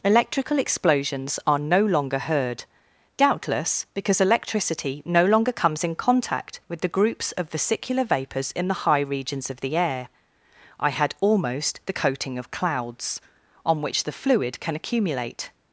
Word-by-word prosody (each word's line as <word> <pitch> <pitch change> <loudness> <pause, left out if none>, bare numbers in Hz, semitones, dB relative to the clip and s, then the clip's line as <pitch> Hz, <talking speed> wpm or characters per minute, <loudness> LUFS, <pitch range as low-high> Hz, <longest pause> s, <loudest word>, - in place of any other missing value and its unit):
Electrical 240 +7 +3
explosions 140 - +1
are 145 -1 +4
no 175 +8 +3
longer 145 -9 +1
heard, 135 -5 -2 0.5
doubtless 280 +1 +2
because 195 -1 +1
electricity 190 - +1
no 175 0 +5
longer 220 +6 +4
comes 170 -7 0
in 165 -1 -1
contact 250 +6 0
with 170 -1 -8
the 180 - -2
groups 210 +4 +1
of 175 -4 -5
vesicular 255 +10 0
vapours 135 - -2
in 180 +1 -2
the 190 -1 -1
high 145 -2 +5
regions 135 -1 -4
of 130 - -13
the 135 +4 -2
air, 130 -8 -1 0.7
I 145 - +2
had 145 +1 0
almost 175 - +1
the 190 - -4
coating 135 -6 -2
of 125 - -10
clouds, 125 -9 -3 0.4
on 165 -2 +2
which 150 - 0
the 150 - -5
fluid 220 - 0
can 160 -2 -3
accumulate. 155 - -3
160 Hz, 155 wpm, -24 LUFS, 135-200 Hz, 0.7 s, no